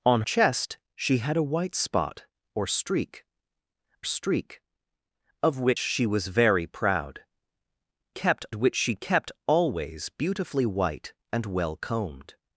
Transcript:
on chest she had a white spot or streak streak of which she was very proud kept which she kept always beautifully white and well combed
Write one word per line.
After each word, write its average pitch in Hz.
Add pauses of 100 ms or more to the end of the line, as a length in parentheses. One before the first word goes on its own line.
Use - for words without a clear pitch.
on 123
chest - (160)
she 131
had 143
a 165
white 160
spot - (300)
or 101
streak - (800)
streak - (840)
of 147
which 123
she -
was 104
very 98
proud 85 (880)
kept - (100)
which 120
she 110
kept - (140)
always 85
beautifully 147
white 92 (180)
and 110
well 87
combed 87 (220)